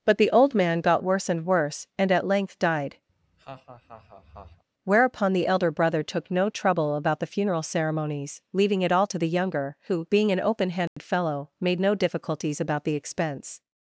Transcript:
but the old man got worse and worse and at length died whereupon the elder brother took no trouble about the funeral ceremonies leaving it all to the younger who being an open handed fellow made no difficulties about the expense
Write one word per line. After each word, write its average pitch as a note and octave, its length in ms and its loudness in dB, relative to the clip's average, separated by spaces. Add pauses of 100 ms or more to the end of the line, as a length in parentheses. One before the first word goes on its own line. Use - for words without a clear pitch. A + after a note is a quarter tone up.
but G#3+ 140 4
the G#3 140 4
old C4 240 4
man E3+ 260 2
got E3+ 220 2
worse F#3+ 260 -2
and E3 160 -2
worse E3+ 400 -2 (100)
and F#3+ 160 0
at F3+ 140 2
length G3 320 -2
died D#3 380 -2 (1900)
whereupon G#3 500 2
the F3+ 140 2
elder F3+ 240 2
brother D#3+ 320 0
took - 260 -6
no F3+ 180 0
trouble E3+ 460 0
about D3+ 240 0
the E3 80 -4
funeral F#3+ 380 -2
ceremonies D3+ 760 -4 (100)
leaving G3 320 2
it F3 80 0
all F#3+ 160 4
to F3+ 100 -8
the E3 100 0
younger D#3+ 480 -2 (120)
who E3+ 180 -2
being G#3 240 2
an F#3 100 2
open G3+ 300 0
handed F3 320 -6
fellow D#3 480 -2 (100)
made F3+ 200 0
no G3 160 2
difficulties D#3+ 640 -2
about D3+ 240 -2
the D3+ 100 -2
expense - 680 -6 (220)